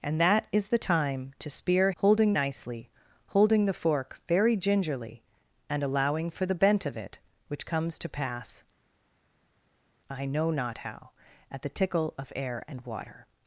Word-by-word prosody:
And 155 +2 -2
that 190 +6 +4
is 205 -1 +2
the 235 - +3
time 140 - 0
to 150 - 0
spear 185 +6 +4
holding 210 +1 +4
nicely, 125 - 0 0.4
holding 210 +1 +4
the 195 - 0
fork 145 -5 -2
very 215 +7 +3
gingerly, 150 - -1 0.5
and 145 -1 -2
allowing 140 +4 0
for 185 +3 -3
the 190 - 0
bent 195 -1 +3
of 120 - -5
it, 105 -3 -10 0.3
which 145 - -5
comes 165 0 -2
to 170 - -2
pass, 130 -4 0 1.5
I 135 0 -6
know 155 +4 0
not 125 -7 -3
how, - - -11 0.4
at 135 0 -10
the 145 - -5
tickle 170 -1 -1
of 135 -1 -10
air 125 -3 -5
and 130 -5 -10
water. 120 -3 -11
155 Hz, 160 wpm, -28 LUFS, 135-190 Hz, 1.5 s, that